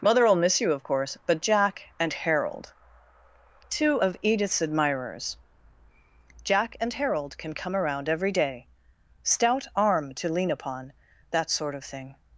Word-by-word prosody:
"Mother'll 225 Hz, -1 st, +7 dB
miss 175 Hz, +1 st, +4 dB
you, -, -, +2 dB
of 140 Hz, -3 st, -1 dB
course, 135 Hz, 0 st, -2 dB
but 165 Hz, -2 st, +2 dB
Jack 205 Hz, -1 st, +3 dB, 0.2 s
and 165 Hz, -1 st, +1 dB
Harold" 275 Hz, -, -1 dB, 1.0 s
two 300 Hz, -3 st, +2 dB
of 190 Hz, -1 st, +1 dB
Edith's 210 Hz, -4 st, +2 dB
admirers 150 Hz, -5 st, -1 dB, 1.1 s
"Jack 200 Hz, +4 st, +1 dB
and 230 Hz, +1 st, -2 dB
Harold 150 Hz, -, -2 dB
can 160 Hz, -1 st, -8 dB
come 180 Hz, +4 st, -6 dB
around 145 Hz, -6 st, -2 dB
every 170 Hz, +5 st, 0 dB
day 135 Hz, -10 st, -1 dB, 0.6 s
stout 245 Hz, +3 st, +3 dB
arm 185 Hz, -10 st, +2 dB
to 170 Hz, +6 st, -3 dB
lean 175 Hz, +1 st, 0 dB
upon, 130 Hz, 0 st, -7 dB, 0.4 s
that 165 Hz, -1 st, 0 dB
sort 145 Hz, -2 st, -1 dB
of 140 Hz, -, -10 dB
thing. 135 Hz, 0 st, -12 dB
165 Hz, 145 wpm, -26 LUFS, 145-205 Hz, 1.1 s, Mother'll